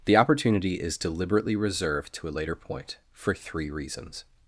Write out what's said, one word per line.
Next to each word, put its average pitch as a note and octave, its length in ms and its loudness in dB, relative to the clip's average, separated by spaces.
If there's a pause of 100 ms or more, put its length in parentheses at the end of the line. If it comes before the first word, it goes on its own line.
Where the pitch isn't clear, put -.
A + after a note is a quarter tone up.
The G#2 100 6
opportunity G#2+ 640 4
is E2+ 160 -4
deliberately F#2 580 0
reserved F#2+ 600 -2
to - 140 -8
a D2+ 40 -6
later D#2 240 -4
point - 440 -12 (140)
for - 220 -2
three D2+ 340 -8
reasons. - 560 -10 (220)